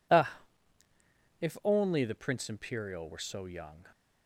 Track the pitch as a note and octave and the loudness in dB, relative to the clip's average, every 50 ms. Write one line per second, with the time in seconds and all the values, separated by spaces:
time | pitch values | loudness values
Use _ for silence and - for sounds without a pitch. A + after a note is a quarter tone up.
0 | _ _ E3+ E3 C#3+ - - - - _ _ _ _ _ _ _ _ _ _ _ | _ _ 6 6 6 4 -4 -14 -20 _ _ _ _ _ _ _ _ _ _ _
1 | _ _ _ _ _ _ _ _ E3+ D#3+ - - - G#3 G#3 G#3 G#3 F#3+ E3+ D3+ | _ _ _ _ _ _ _ _ -6 -4 -4 -2 2 4 4 4 4 2 2 2
2 | B2+ G#2+ G#2 _ - - B2+ A#2+ - - A2 G2+ - - B2 A2+ G#2+ G2 F#2 E2+ | 2 0 -2 _ -4 -4 -4 -4 -4 -8 -10 -10 -8 -6 -6 -6 -6 -6 -6 -8
3 | E2 D#2 E2 E2 - - - G2+ F#2+ F#2 F2 E2 D#2 D2+ D#2 E2 F#2 - - _ | -8 -8 -10 -10 -10 -8 -8 -8 -8 -8 -8 -10 -10 -12 -16 -20 -20 -20 -20 _
4 | _ _ _ _ _ | _ _ _ _ _